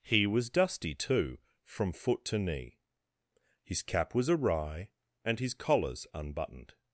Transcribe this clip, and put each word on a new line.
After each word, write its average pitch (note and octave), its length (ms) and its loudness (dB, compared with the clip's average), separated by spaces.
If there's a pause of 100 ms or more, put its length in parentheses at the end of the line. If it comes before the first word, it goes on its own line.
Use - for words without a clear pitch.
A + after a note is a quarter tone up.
He G#2 260 4
was A#2 220 2
dusty, E3+ 460 0
too, D2+ 440 0 (240)
from F#2 300 -2
foot - 320 0
to A2 120 -2
knee; D2 420 -4 (840)
his - 180 -6
cap - 320 -2
was B2+ 160 2
awry E2+ 600 0 (340)
and A#2 140 -2
his B2+ 160 -4
collars E2+ 600 0
unbuttoned. D2 600 -8 (200)